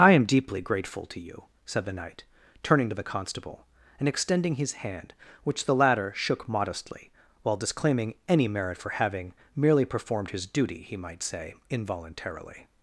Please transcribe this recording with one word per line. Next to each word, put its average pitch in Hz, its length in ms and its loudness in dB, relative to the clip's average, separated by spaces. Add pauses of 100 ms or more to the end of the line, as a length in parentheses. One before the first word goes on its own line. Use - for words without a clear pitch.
"I 190 120 10
am 135 120 8
deeply 104 380 2
grateful 95 460 -4
to - 120 -14
you," 85 280 -16 (180)
said 101 200 -4
the 98 60 -6
knight, 85 320 -10 (400)
turning 135 260 2
to 104 60 -4
the 98 80 -6
constable, - 640 -8 (320)
and 139 80 0
extending 175 480 0
his 135 200 -4
hand, 95 380 -10 (300)
which - 220 -4
the 139 100 4
latter 120 400 4
shook - 320 -2
modestly - 640 -4 (320)
while 107 140 0
disclaiming 113 580 -2 (140)
any 156 180 4
merit 98 300 -2
for - 140 -10
having 95 440 -2 (220)
merely 143 280 6
performed 107 460 -4
his 92 160 -6
duty 95 360 -2
he - 120 -12
might 85 260 -10
say, 82 340 -8 (140)
involuntarily. 85 1000 -8 (140)